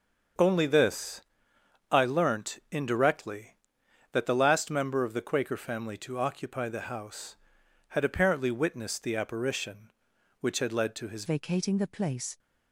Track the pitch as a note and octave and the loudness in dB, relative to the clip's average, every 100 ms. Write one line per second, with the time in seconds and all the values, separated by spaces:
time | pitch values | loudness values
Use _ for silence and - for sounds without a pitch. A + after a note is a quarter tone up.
0 | _ _ _ - F3+ F3+ D3+ D3+ A2+ - | _ _ _ 4 4 6 4 6 6 2
1 | - - _ _ _ _ _ _ _ C#3+ | -12 -14 _ _ _ _ _ _ _ 4
2 | B2+ D3 D#3+ A2 - - _ D#3 C3 A#2 | 4 2 0 0 -6 -12 _ -6 -2 4
3 | C#3 D#3 A2 G#2 A2 _ _ _ _ _ | 4 2 -10 -12 -14 _ _ _ _ _
4 | _ B2+ - B2 C3+ D#3 - D3 C3+ C3+ | _ -2 0 4 4 4 2 -2 0 0
5 | A#2+ A2+ - D3 B2 A#2+ - A#2 A2+ G2+ | -2 -4 -2 -2 -2 -6 -6 -8 -8 -10
6 | - B2+ C3 - C3 C3+ A#2 A2 - A#2+ | -10 -4 -4 -4 -10 -6 -6 -6 -8 -10
7 | G#2 - - - _ _ _ _ _ D3+ | -10 -14 -16 -18 _ _ _ _ _ 0
8 | C#3 - F#3+ D3+ B2+ A#2 D#3+ - G#2+ - | 0 4 2 4 0 2 0 -2 -8 -6
9 | B2 A2 G#2 A2+ C3 B2 - G2+ A2+ _ | -2 -2 -2 -2 -2 -4 -8 -12 -20 _
10 | _ _ _ _ B2+ - A#2+ A2+ A2+ - | _ _ _ _ -2 0 -2 0 -2 -2
11 | A2 G#2+ G#2 D3+ - F3+ - G3 G3 - | -10 -8 -4 -4 0 -2 0 -2 -2 -4
12 | F3+ B2+ - - _ _ _ | -4 -4 -8 -12 _ _ _